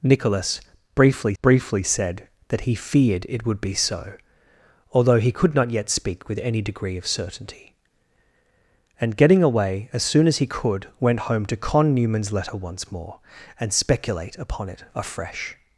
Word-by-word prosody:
Nicholas 110 -8 +2 0.4
briefly 135 -6 +4
briefly 125 -6 +4
said 90 -1 -1 0.2
that - - -2
he 125 - -1
feared 105 -4 +2
it 120 -2 -6
would 110 -3 -2
be 95 -1 -4
so, - - -1 0.8
although 125 -1 +5
he 125 +3 +2
could 185 +5 +1
not 130 -4 +2
yet 105 -3 -4
speak 95 -3 -2
with 105 -1 -5
any 115 -3 -2
degree 100 -2 -7
of 90 - -10
certainty; - - -6 1.2
and 115 -2 -2
getting 170 - +7
away 105 -5 +1
as 120 - -1
soon 155 +2 +5
as 160 - +4
he 140 - 0
could, 105 -5 -3
went 120 -2 +2
home 110 -2 -2
to 110 - -4
con 150 +5 +2
Newman's 110 -4 0
letter 100 +1 -4
once 95 +1 -10
more, 85 -3 -12 0.4
and 110 -4 -4
speculate - - 0
upon - - -9
it - - -16
afresh. - - -8
110 Hz, 165 wpm, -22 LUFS, 100-125 Hz, 1.2 s, getting